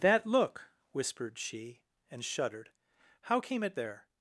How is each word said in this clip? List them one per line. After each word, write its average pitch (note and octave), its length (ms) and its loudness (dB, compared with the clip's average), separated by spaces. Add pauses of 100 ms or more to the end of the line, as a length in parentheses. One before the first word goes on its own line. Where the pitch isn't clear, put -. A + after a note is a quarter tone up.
"That G#3+ 240 6
look!" A3+ 440 2 (220)
whispered A#2+ 460 -4
she, A#2 460 -12 (260)
and A#2+ 160 -10
shuddered. A2 460 -4 (500)
"How A#3+ 180 0
came A#3+ 260 -4
it F#3+ 120 -4
there?" A2 340 -8 (140)